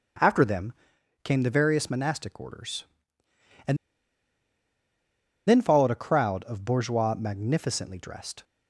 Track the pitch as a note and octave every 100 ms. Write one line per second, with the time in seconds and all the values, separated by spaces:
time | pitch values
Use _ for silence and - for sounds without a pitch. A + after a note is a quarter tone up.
0 | _ - F3+ - A#2+ F#2+ G#2 - _ _
1 | _ _ - C#3 B2 C#3 D3+ D3+ - B2+
2 | C#3 D#3 - - - - - - - _
3 | _ _ _ _ _ - - C#3 _ _
4 | _ _ _ _ _ _ _ _ _ _
5 | _ _ _ _ - B3 A3 D3+ C3 A#2
6 | - D#3 A2+ F#2+ - G#2+ G2 B2+ A#2 A#2
7 | A2 G2+ G#2+ G2 G#2+ D#3+ B2+ - - F#2
8 | - - - - _ _